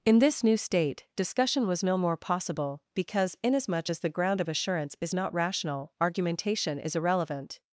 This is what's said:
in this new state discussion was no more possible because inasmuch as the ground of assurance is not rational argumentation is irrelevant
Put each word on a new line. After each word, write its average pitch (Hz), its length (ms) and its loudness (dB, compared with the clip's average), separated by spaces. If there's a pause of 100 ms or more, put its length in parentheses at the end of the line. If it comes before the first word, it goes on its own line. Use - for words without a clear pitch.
in 226 140 6
this 277 260 4
new 220 140 6
state 165 480 0 (120)
discussion 247 500 0
was 180 160 0
no 185 140 2
more 175 180 2
possible 151 680 -4 (120)
because 190 480 -2
inasmuch 226 480 0
as 170 120 -4
the 160 100 0
ground 185 320 0
of 165 60 -2
assurance 156 520 -2
is 170 140 -4
not 185 200 -2
rational 165 680 -4
argumentation 170 800 -2
is - 160 -4
irrelevant 160 640 -2 (180)